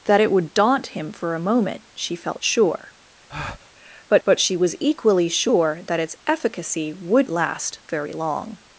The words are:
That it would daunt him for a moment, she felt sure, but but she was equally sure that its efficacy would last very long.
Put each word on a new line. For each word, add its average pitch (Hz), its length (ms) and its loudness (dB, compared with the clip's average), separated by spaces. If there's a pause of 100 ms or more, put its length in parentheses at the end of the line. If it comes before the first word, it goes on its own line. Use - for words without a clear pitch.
That 202 160 6
it 214 120 4
would 180 220 0
daunt 233 340 2
him 156 240 -8
for 165 220 -6
a 165 60 -4
moment, 202 420 0 (120)
she - 220 -6
felt - 260 -8
sure, - 520 0 (1120)
but 208 160 4
but - 160 4
she - 180 0
was 175 240 0
equally 202 480 2
sure 165 560 0
that 170 140 -2
its 160 180 -6 (100)
efficacy 175 640 -4
would 196 380 2
last - 600 -4
very 147 220 -6
long. 156 480 -6 (200)